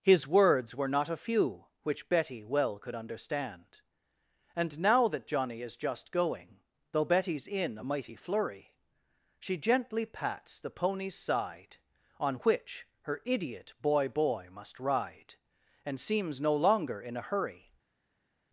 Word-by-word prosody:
his 185 -8 +8
words 155 -9 +6
were 135 +2 -2
not 145 +3 +1
a 165 - -2
few, 230 +4 0 0.2
Which 150 -2 -3
Betty 145 -10 +1
well 120 -3 0
could 120 +2 -9
understand. 115 - -5 0.7
And 165 -2 -2
now 230 +5 +6
that - - -6
Johnny 120 -3 -2
is 120 -1 -5
just 120 +1 -3
going, 175 -2 -2 0.3
Though 155 0 +2
Betty's 175 -5 +2
in 185 - -2
a 110 - -12
mighty 135 -4 -4
flurry, 185 - -4 0.6
She 185 -1 -2
gently 230 - +1
pats 220 - -3
the - - -7
pony's 195 +1 -1
side, - - +1 0.4
On - - 0
which - - 0 0.2
her - - -5
idiot 185 - -3
boy 150 -2 +3
boy 140 -12 -1
must 105 +2 -7
ride, 135 +2 -3 0.5
And 135 -3 -4
seems 175 -6 +3
no 150 0 +3
longer 175 - +3
in 120 0 -9
a 120 - -5
hurry. 200 -1 -4
150 Hz, 145 wpm, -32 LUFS, 130-195 Hz, 0.7 s, his